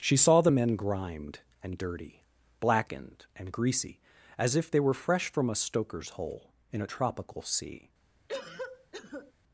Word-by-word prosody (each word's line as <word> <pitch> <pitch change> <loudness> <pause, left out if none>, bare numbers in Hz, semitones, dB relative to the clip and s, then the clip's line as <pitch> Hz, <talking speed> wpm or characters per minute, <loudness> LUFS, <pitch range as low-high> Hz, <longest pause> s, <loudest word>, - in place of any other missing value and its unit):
She 140 - +4
saw 160 +4 +10
the 170 - +6
men 120 -7 +4
grimed 95 -8 -6 0.2
and 95 -1 -8
dirty, 90 -2 -9 0.4
blackened - - -1
and 95 0 -12
greasy, 125 +5 -1 0.4
as 125 +4 +2
if 165 0 0
they 150 - +3
were 135 -2 +3
fresh 175 +7 0
from 135 -6 0
a 110 - -4
stoker's 110 0 -2
hole 475 0 -10 0.2
in - - -5
a - - -5
tropical - - -5
sea. - - -4
120 Hz, 145 wpm, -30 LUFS, 95-150 Hz, 0.4 s, saw